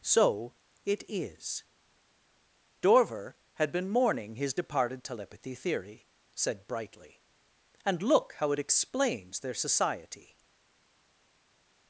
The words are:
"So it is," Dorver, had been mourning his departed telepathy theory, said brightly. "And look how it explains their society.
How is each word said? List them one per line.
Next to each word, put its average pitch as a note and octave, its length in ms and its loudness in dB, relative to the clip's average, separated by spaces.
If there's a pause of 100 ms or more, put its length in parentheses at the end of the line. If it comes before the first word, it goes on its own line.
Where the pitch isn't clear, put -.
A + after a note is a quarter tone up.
"So B2 540 4 (280)
it G3+ 240 -2
is," D#3 560 -6 (1160)
Dorver, D3 540 4 (200)
had D3+ 160 2
been F#3 200 -4
mourning D3 440 0
his C3 200 -2
departed C3 500 -2
telepathy A#2+ 520 -10
theory, A2 520 -6 (260)
said G#2 360 -6
brightly. G#2 500 -10 (680)
"And F#3 160 0
look B3 380 4
how D3 140 2
it C#3 60 0
explains C#3+ 840 -2
their B2+ 140 -4
society. B2 840 -4 (1500)